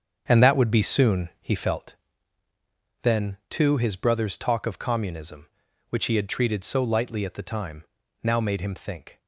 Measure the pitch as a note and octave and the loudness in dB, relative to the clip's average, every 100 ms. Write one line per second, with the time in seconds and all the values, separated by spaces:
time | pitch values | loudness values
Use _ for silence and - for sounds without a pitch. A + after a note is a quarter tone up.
0 | _ _ - A#2 B2+ C#3+ A#2 A2 G2+ - | _ _ 2 6 6 6 2 4 4 4
1 | B2 F#2 F2 _ - G#2+ G2 D#2+ - _ | 4 2 -4 _ -4 -2 0 -4 -6 _
2 | _ _ _ _ _ _ _ _ _ _ | _ _ _ _ _ _ _ _ _ _
3 | A#2+ A2 G2+ F#2+ _ - D3 C#3+ A2+ F#2+ | 0 0 -2 -8 _ 0 2 2 0 0
4 | A#2 A2+ G#2+ - - A#2 A2+ - - A#2 | 0 0 -2 -2 -2 -2 -2 -6 -4 -2
5 | G2+ E2 D#2 D2 D2+ _ _ _ _ A#2 | -2 -6 -10 -12 -20 _ _ _ _ -4
6 | - A2 G2+ - A#2+ G#2+ - C3+ B2 A2 | 0 0 -2 -2 -2 0 -2 -2 0 0
7 | B2 A2 G2 - F#2+ A2 F2+ D2+ - _ | -2 -4 -6 -6 -8 -6 -6 -10 -18 _
8 | _ _ A2+ A#2 A2 G2 G2 F#2 - F2 | _ _ -2 0 -2 -2 -4 -6 -8 -10
9 | - _ | -14 _